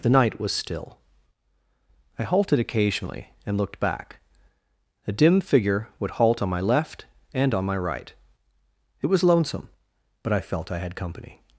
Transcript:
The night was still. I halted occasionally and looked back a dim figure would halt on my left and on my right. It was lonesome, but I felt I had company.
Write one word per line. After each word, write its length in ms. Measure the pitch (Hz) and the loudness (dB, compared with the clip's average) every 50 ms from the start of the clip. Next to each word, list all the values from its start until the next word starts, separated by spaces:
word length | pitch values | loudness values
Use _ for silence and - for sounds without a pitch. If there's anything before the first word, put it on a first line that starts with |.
The 80 | - 120 | 4 4
night 300 | 127 135 123 110 - - | 4 6 4 2 0 -4
was 120 | 110 101 | -6 -4
still. 460 | - - - - 87 80 - - - _ _ _ _ _ _ _ _ _ _ _ _ _ _ _ _ _ _ _ _ _ _ _ _ | -4 -6 -6 -6 -8 -8 -8 -12 -18 _ _ _ _ _ _ _ _ _ _ _ _ _ _ _ _ _ _ _ _ _ _ _ _
I 60 | - 113 | -8 -4
halted 360 | 101 175 196 202 - 151 120 | 0 0 0 2 2 2 0
occasionally 760 | 113 - - 113 104 104 - - 95 76 - - - - _ _ _ | 0 0 0 2 2 2 0 -2 -6 -8 -8 -10 -14 -16 _ _ _
and 120 | 107 101 | -4 -2
looked 220 | 101 101 95 - - | -2 -2 -2 -2 -2
back 400 | - 92 82 - - _ - _ _ _ _ _ _ _ _ _ _ _ _ _ _ _ _ _ _ | -2 -2 -2 -4 -10 _ -20 _ _ _ _ _ _ _ _ _ _ _ _ _ _ _ _ _ _
a 40 | - | -6
dim 280 | 104 104 147 165 180 196 | 2 4 4 6 6 4
figure 480 | - - - 127 98 101 98 104 113 - _ | 2 4 2 4 4 4 0 0 -2 -6 _
would 140 | _ 120 - | _ -6 -6
halt 300 | - - 117 113 117 - | 0 2 2 2 4 2
on 80 | 104 95 | 0 -2
my 100 | 90 87 | 0 0
left 460 | 92 104 120 147 160 - - - - _ _ _ _ _ - | 0 2 2 2 0 -4 -12 -20 -20 _ _ _ _ _ -2
and 200 | 127 135 135 117 | 0 0 0 0
on 120 | 95 95 | 0 0
my 100 | 98 98 | -2 -2
right. 380 | 95 90 87 69 58 - - - _ _ _ _ _ _ _ _ _ _ _ _ _ _ _ _ _ | -2 -2 -4 -4 -6 -10 -16 -20 _ _ _ _ _ _ _ _ _ _ _ _ _ _ _ _ _
It 60 | - | -2
was 160 | 170 190 170 - | 0 0 2 4
lonesome, 460 | 175 170 170 160 - - - - - _ _ _ _ _ _ _ _ _ _ | 4 4 4 2 -2 -4 -8 -10 -12 _ _ _ _ _ _ _ _ _ _
but 100 | _ 104 | _ -2
I 80 | 104 98 | -2 -2
felt 300 | - - 98 85 82 - | -2 -4 -6 -6 -6 -6
I 80 | 92 | -6
had 160 | 85 90 90 87 | -6 -6 -8 -8
company. 480 | - 92 85 82 - 82 - - _ _ _ _ | -6 -8 -8 -8 -10 -14 -16 -18 _ _ _ _